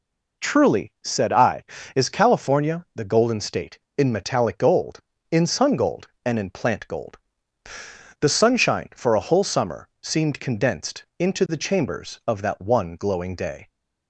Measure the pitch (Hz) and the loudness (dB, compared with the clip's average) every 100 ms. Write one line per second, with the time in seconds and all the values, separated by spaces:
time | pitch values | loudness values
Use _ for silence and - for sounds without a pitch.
0 | _ _ _ _ - 285 269 110 - _ | _ _ _ _ 0 4 4 2 -4 _
1 | - - 110 104 120 73 _ - - - | -8 -2 2 6 4 2 _ -20 -4 -2
2 | 127 - 220 208 - 139 151 165 - 113 | -2 2 4 4 2 0 0 -6 -10 -12
3 | 104 110 117 110 - 95 73 - _ - | 0 2 2 0 -4 -6 -8 -16 _ 0
4 | 139 107 - 127 117 - 131 170 65 - | 0 0 -2 0 0 2 2 2 -2 -14
5 | _ _ _ 165 170 - 285 180 95 57 | _ _ _ 0 0 2 0 2 -2 -4
6 | - _ 123 117 95 - 123 104 - 78 | -18 _ -2 -2 -4 -4 -2 -2 -6 -10
7 | 50 - _ _ _ _ - - - - | -10 -20 _ _ _ _ -20 -18 -18 -20
8 | - _ 147 - 220 247 - 104 - - | -20 _ 0 4 2 4 2 0 -6 -4
9 | 123 107 - 175 202 - 98 64 - _ | 2 2 2 0 2 -2 -2 -6 -14 _
10 | - 160 156 - - 113 131 78 - - | -4 -2 -2 -2 -6 0 0 -2 -10 -14
11 | _ _ 175 185 190 160 - 196 113 76 | _ _ -2 0 -2 -2 -2 -2 -2 -6
12 | - - - 104 101 - 95 120 87 85 | -12 -8 -6 -2 -4 -6 0 0 0 -6
13 | 101 90 90 90 90 71 - _ _ _ | -4 -2 -4 -6 -6 -8 -18 _ _ _